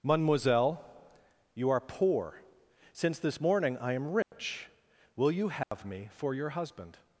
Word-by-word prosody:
Mademoiselle, 145 -2 +4 0.7
you 125 +3 0
are 130 -1 +4
poor; 185 +9 0 0.5
since 165 -2 -1
this 155 -3 -2
morning 165 -5 +3
I 125 0 -2
am 140 +6 -3
rich. 225 -1 -2 0.5
Will 140 +5 +4
you 205 +6 0
have 110 - -6
me 100 +1 -10
for 140 -2 -3
your 145 +3 -3
husband?" 150 - -8
145 Hz, 140 wpm, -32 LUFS, 125-165 Hz, 0.7 s, Mademoiselle